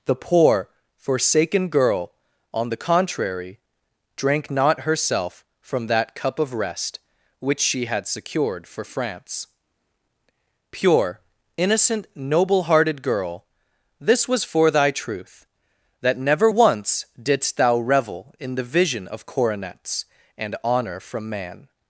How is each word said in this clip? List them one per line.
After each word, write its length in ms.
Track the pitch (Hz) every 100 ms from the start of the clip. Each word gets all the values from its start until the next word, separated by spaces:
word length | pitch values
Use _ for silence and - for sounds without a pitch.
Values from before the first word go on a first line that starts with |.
The 100 | -
poor, 540 | 127 - 175 151 104 90 _ _ _
forsaken 680 | - 127 - 156 165 196 185
girl, 460 | 147 127 98 87 _ _ _ _
on 160 | 110 120
the 80 | 117
contrary, 800 | - 170 190 - 101 92 90 101 _ _ _ _ _
drank 340 | - 135 151 -
not 320 | 135 139 156
herself 640 | - 156 - 110 90 - _ _
from 280 | - 131 113
that 260 | 113 113
cup 240 | - 135 143
of 160 | 143
rest 460 | 120 95 - - - _ _ _ _
which 200 | 131 143
she 260 | - 131 113
had 200 | 110 -
secured 600 | 110 - 160 135 90 90
for 180 | -
France. 600 | 104 - 117 90 - - - _ _ _ _ _ _ _ _ _ _ _ _
Pure, 500 | - 185 151 95 92 _ _ _ -
innocent, 500 | 185 220 - 220 -
noble 500 | - 135 156 185 190
hearted 380 | 160 156 156 143
girl! 420 | 131 107 90 87 _ _ _ _ _ _
This 280 | 147 247 -
was 160 | 247
for 260 | - 160 160
thy 220 | 147 143
truth, 540 | 143 - 98 95 - _ _ _ _ _ _
that 160 | 123 123
never 320 | 135 156 226
once 600 | 214 220 107 104 - - -
didst 360 | 120 139 - -
thou 220 | 123 120
revel 560 | 117 139 113 90 120 _
in 180 | 131 127
the 80 |
vision 440 | 123 156 180 120 90
of 180 | 101 -
coronets 800 | - 120 104 92 - - - - _ _ -
and 200 | 107 101
honor 380 | 117 123 107 90
from 300 | - 117 110
man... 380 | 104 90 95 139 _